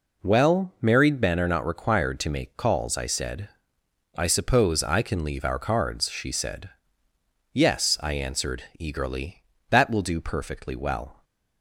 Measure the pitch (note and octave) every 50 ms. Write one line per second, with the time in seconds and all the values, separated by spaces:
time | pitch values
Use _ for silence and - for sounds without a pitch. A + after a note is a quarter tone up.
0 | _ _ _ _ - F2+ G#2 A#2+ C#3 D#3 F3 F#3+ F#3+ F#3 _ _ A#2+ A2+ A2+ B2+
1 | D3 D3+ D3 B2+ A2+ F2+ E2+ F2 F2+ F2 F2 D#2 A#1 D#2+ E2+ - - A#2+ A2 G2
2 | D2 C2 C2+ - - D#2 D2 C#2 B1+ - _ - - A#2 F#2+ B1+ A1+ A#1+ - B1+
3 | A#1+ A#1 - - C2+ A#1+ B1 - G2+ - _ _ _ _ _ _ _ _ _ _
4 | _ _ _ - E2+ E2+ - - F#2 - B2+ B2 A2 F2 D#2+ D#2 - A#1 D#2+ G#2
5 | A#2 - G#2+ F2 D#2 D2+ C#2+ C2+ - C2 C2 C2 - - A2 A#2 E2 A#1 A1+ A#1
6 | - - - - - C2 - - - A#1 - - - - _ _ _ _ _ _
7 | _ _ _ _ _ _ _ _ _ _ _ B2 D#3 C3+ C#2 - - - - -
8 | - D2+ D2 C#2+ C2+ C2 C2+ - - D2 B1+ B1+ - - _ - E2 D2+ C#2 C#2+
9 | C2+ C2 B1+ C2 C2+ E2+ - _ _ _ _ _ _ _ - A#2+ C#3 - A2+ G#2+
10 | F#2 - E2+ E2 - - - D2+ C2+ - C2+ - - - C2 A#1+ C#2 C#2+ C2 A1+
11 | A#1+ - - _ _ _ _ _ _ _ _ _